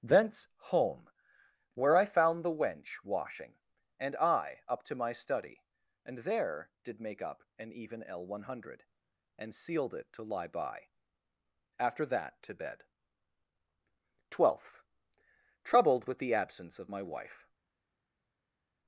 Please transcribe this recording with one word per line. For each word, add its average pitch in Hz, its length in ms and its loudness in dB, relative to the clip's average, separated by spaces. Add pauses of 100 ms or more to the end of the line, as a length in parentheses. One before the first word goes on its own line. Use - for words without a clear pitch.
Thence 190 440 4 (100)
home, 87 540 0 (640)
where 139 200 6
I 196 100 8
found 170 380 4
the 170 100 -2
wench 101 500 -2
washing, 82 500 -4 (460)
and 139 160 -4
I 113 520 2
up 123 160 -2
to - 120 -8
my 120 160 -2
study, 113 500 -6 (420)
and 127 160 -10
there 120 520 -4 (120)
did 113 160 -10
make 110 220 -8
up 76 220 -8 (160)
an 113 120 -12
even 113 300 -12
L 90 240 -10
one 101 180 -8
hundred, 110 420 -12 (520)
and 110 160 -10
sealed 151 400 -4
it 73 200 -10
to 113 100 -12
lie 98 240 -4
by. 76 400 -8 (920)
After 123 300 0
that 98 360 -2
to 101 120 -12
bed. 71 300 -10 (1500)
Twelfth. - 520 2 (800)
Troubled 151 440 6
with 127 100 -6
the 127 160 0
absence 92 460 -2
of 95 100 -12
my 101 160 -6
wife. - 460 -10 (1400)